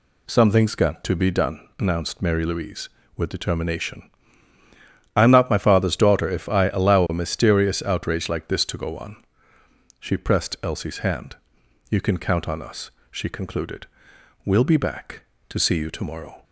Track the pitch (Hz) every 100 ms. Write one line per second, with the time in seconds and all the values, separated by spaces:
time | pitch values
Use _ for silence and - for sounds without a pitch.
0 | _ _ - - 110 110 110 - 80 76
1 | - 85 92 90 69 78 - - 95 85
2 | 80 - 87 82 82 85 78 - - _
3 | _ - 85 90 - 85 82 82 - -
4 | - _ _ _ _ _ _ _ - _
5 | _ - 117 127 127 104 - 95 92 -
6 | 104 98 85 87 - 104 92 98 95 98
7 | 87 85 85 - 110 101 101 - 101 90
8 | - 85 - 82 - 92 - - 80 78
9 | 104 107 _ _ _ _ _ _ _ _
10 | - 95 - 95 - - - 78 80 -
11 | 101 69 69 - _ _ _ _ _ 101
12 | - 90 - 87 - 80 - - - _
13 | _ - - - 95 87 85 - - _
14 | - - _ _ - 98 147 156 98 62
15 | - - _ _ _ 104 - 87 78 -
16 | 78 80 76 - _